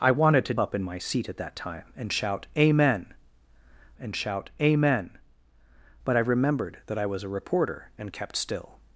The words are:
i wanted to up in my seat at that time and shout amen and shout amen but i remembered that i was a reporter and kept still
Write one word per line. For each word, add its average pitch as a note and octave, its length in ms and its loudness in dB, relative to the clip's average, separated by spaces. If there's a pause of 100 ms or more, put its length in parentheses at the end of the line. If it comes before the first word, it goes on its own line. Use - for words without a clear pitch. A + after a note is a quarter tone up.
i B2+ 60 6
wanted D3 360 4
to A#2 140 -4
up G#2+ 160 -2
in G2 80 -2
my F2+ 160 -6
seat - 320 -4
at - 80 -10
that E2 160 -8
time E2 300 -10 (120)
and A2 160 -6
shout G2+ 320 -4 (140)
amen D3 480 4 (920)
and A2 160 -8
shout G2 320 -6 (140)
amen D3 480 2 (960)
but B2 120 2
i A#2 40 4
remembered B2 640 0
that G#2+ 100 -4
i G#2 80 -2
was G2 180 -4
a G2 60 -8
reporter G2 720 -2
and G#2+ 120 -8
kept - 240 -10
still - 440 -8 (160)